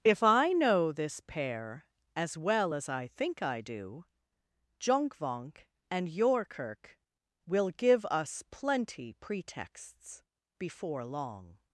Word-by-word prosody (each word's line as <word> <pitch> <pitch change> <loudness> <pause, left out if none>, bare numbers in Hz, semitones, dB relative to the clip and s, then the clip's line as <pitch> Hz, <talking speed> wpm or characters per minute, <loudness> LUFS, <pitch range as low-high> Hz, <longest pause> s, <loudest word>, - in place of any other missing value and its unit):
If 220 0 +6
I 245 +10 +8
know 215 - +5
this 150 -1 -4
pair 125 -2 -6 0.3
as 165 -1 -2
well 190 +1 +2
as 145 -1 -4
I 130 -2 -4
think 300 - -4
I 125 -4 -1
do, 110 - -11 0.7
Jonkvank 155 - -1 0.2
and 180 -1 -1
Yoorkerk 205 - 0 0.5
will 195 +2 +2
give 245 +5 +5
us 155 -3 -2
plenty 235 - -2
pretexts, 210 - -10 0.3
before 170 -7 -6
long. 110 -9 -9
165 Hz, 110 wpm, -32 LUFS, -, 0.7 s, I